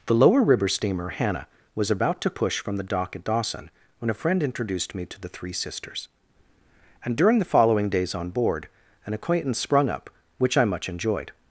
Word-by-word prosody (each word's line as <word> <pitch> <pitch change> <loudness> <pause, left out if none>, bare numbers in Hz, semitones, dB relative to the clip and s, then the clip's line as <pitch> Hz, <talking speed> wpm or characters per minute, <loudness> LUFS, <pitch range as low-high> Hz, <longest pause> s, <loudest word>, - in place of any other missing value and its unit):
The 115 - +4
lower 180 - +8
river 100 - +5
steamer 95 -2 -1
"Hannah" 75 - -2 0.3
was - - 0
about - - 0
to - - 0
push - - -1
from 100 - -5
the 95 - -4
dock 95 -1 -3
at - - -11
Dawson 110 0 -2 0.3
when 115 - -2
a 110 - 0
friend 170 - 0
introduced 110 - -3
me 90 -2 -5
to - - -14
the - - -9
three 90 0 -10
sisters, - - -6 1.0
and 120 -1 -1
during 210 - +6
the 205 - +2
following 110 -8 +5
days 90 -2 -1
on 90 0 -5
board 120 +5 -1 0.4
an 105 - -5
acquaintance 135 0 -1
sprung 140 -2 +3
up - - -6 0.3
which 130 +2 +2
I 130 - +7
much 95 -3 -3
enjoyed. 95 +4 -3
110 Hz, 200 wpm, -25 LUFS, 95-130 Hz, 1.0 s, lower